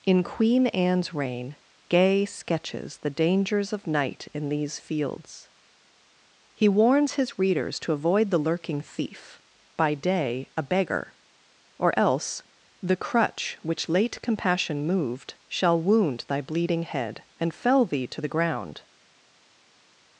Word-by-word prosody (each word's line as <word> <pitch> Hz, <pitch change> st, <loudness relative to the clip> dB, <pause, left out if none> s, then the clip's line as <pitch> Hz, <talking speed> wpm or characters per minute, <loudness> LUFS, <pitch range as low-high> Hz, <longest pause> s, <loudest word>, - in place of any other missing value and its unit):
In 185 Hz, -2 st, +5 dB
Queen 235 Hz, +7 st, +3 dB
Anne's 180 Hz, -4 st, +1 dB
reign 130 Hz, -2 st, -5 dB, 0.3 s
Gay 190 Hz, +3 st, +5 dB
sketches 165 Hz, -5 st, -6 dB
the 150 Hz, -, -1 dB
dangers 195 Hz, +7 st, +1 dB
of 210 Hz, -1 st, -5 dB
night 150 Hz, -5 st, -2 dB
in 150 Hz, -1 st, -4 dB
these 150 Hz, 0 st, -3 dB
fields; 150 Hz, -3 st, -6 dB, 1.1 s
he 215 Hz, -, +4 dB
warns 245 Hz, +8 st, +5 dB
his 270 Hz, -3 st, -2 dB
readers 190 Hz, -3 st, 0 dB
to -, -, -2 dB
avoid 175 Hz, +8 st, +2 dB
the 170 Hz, -4 st, +3 dB
lurking 160 Hz, -1 st, -2 dB
thief, -, -, -10 dB, 0.3 s
by 155 Hz, -2 st, +3 dB
day 140 Hz, -5 st, -1 dB
a -, -, 0 dB
beggar, 185 Hz, +6 st, -1 dB, 0.6 s
or -, -, +3 dB
else -, -, +1 dB, 0.4 s
"The 185 Hz, -1 st, +2 dB
crutch, 230 Hz, +5 st, 0 dB
which 165 Hz, +1 st, -3 dB
late 190 Hz, +8 st, +1 dB
compassion 180 Hz, -9 st, 0 dB
moved, 150 Hz, -9 st, -2 dB
shall 170 Hz, -2 st, +2 dB
wound 170 Hz, -, +2 dB
Thy 140 Hz, 0 st, -1 dB
bleeding 165 Hz, +4 st, -1 dB
head, 130 Hz, -10 st, -5 dB, 0.2 s
and 165 Hz, -1 st, -1 dB
fell 250 Hz, -, +4 dB
thee 135 Hz, -, -3 dB
to 155 Hz, -, -9 dB
the 150 Hz, -2 st, -5 dB
ground. 160 Hz, -, -2 dB
170 Hz, 135 wpm, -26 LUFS, 150-195 Hz, 1.1 s, In